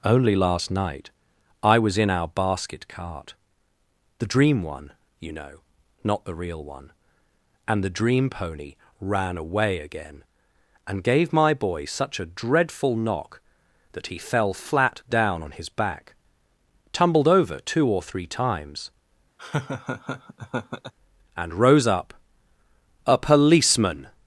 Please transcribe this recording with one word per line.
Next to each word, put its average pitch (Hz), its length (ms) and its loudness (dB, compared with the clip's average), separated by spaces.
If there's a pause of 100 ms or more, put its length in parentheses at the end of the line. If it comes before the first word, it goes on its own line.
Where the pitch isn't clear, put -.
Only 113 320 4
last 90 360 0
night 92 400 -6 (500)
I 107 160 6
was 107 180 2
in 104 140 2
our 87 180 0
basket - 600 -4
cart 85 480 -14 (800)
the - 100 -4
dream 135 340 4
one, 73 300 -10 (280)
you 78 120 -12
know, 76 300 -14 (420)
not 104 220 -2
the 87 100 -8
real 82 280 -8
one 69 280 -16 (760)
and 107 160 0
the 98 60 -2
dream 123 400 2
pony 78 460 -10 (240)
ran 95 380 -2
away 92 420 -2
again, 76 440 -14 (640)
and 98 180 -6
gave 147 300 2
my 156 200 4
boy 87 320 -4
such - 340 -6
a 90 60 -6
dreadful 127 680 -2
knock 110 460 -4 (520)
that - 140 -12
he 85 120 -10
fell 107 340 0
flat - 560 -2
down 104 340 2
on 76 80 -12
his - 180 -14
back, - 460 -6 (760)
tumbled 160 360 4
over 170 320 4
two 151 260 0
or 98 160 0
three 90 240 -8
times, 82 640 -6 (2500)
and 85 200 -8
rose 123 320 6
up 95 260 -2 (960)
a 127 100 6
policeman! 135 920 4 (200)